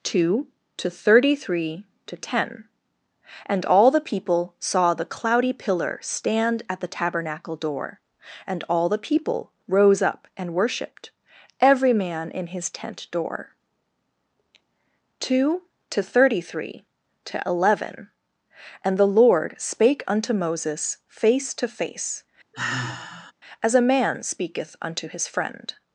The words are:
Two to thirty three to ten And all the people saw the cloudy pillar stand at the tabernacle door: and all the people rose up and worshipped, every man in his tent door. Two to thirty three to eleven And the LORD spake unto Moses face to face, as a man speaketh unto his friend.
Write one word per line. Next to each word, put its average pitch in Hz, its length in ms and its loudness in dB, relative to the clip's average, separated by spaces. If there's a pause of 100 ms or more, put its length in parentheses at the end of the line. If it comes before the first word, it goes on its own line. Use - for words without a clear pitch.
Two 185 440 0 (300)
to - 120 -6
thirty 254 520 4
three 170 440 -4 (220)
to - 80 -12
ten - 500 -6 (800)
And 190 200 -2
all 208 260 6
the 302 100 2
people 180 580 -2
saw 175 360 0
the 165 100 -6
cloudy 247 480 0
pillar 175 480 -4
stand 226 680 -2
at 185 120 -6
the 175 60 -6
tabernacle 165 720 -6
door: 147 440 -6 (460)
and 185 220 -6
all 170 200 2
the 208 160 -2
people - 460 -2 (160)
rose 196 340 4
up - 360 -2
and 175 180 -6
worshipped, - 560 -4 (480)
every 262 340 6
man 175 380 0
in 180 160 -6
his 175 240 -8
tent - 400 -12
door. - 460 -6 (1600)
Two 277 440 0 (280)
to 202 100 0
thirty 247 460 4
three - 380 -10 (400)
to - 200 -8
eleven 180 640 0 (760)
And 190 140 0
the 202 100 6
LORD 196 480 4
spake - 500 0
unto 214 280 -2
Moses 165 640 -4 (100)
face 254 460 0
to 247 120 -4
face, - 560 -8 (1400)
as 226 120 0
a 247 140 6
man 247 340 2
speaketh - 580 -8
unto 165 280 -8
his - 200 -8
friend. - 460 -6 (220)